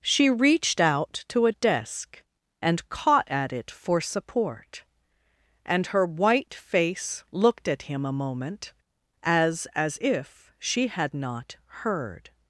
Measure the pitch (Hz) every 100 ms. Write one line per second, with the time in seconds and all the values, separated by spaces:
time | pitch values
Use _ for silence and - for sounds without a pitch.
0 | - - 277 233 277 320 - - 165 143
1 | 156 - - 247 233 220 233 135 110 -
2 | - - _ _ _ _ 165 165 - -
3 | - 294 - 139 135 123 - - - 170
4 | - 202 - 240 196 117 _ - _ _
5 | _ _ _ _ _ _ - 180 180 196
6 | 180 160 208 254 - - - 190 170 185
7 | - - _ 170 226 - - 139 - 139
8 | 139 139 139 127 131 208 - _ _ _
9 | _ _ - 170 165 165 - - 156 -
10 | 277 180 - _ _ _ - 240 254 185
11 | 147 143 131 120 - - _ - 220 185
12 | 117 85 - _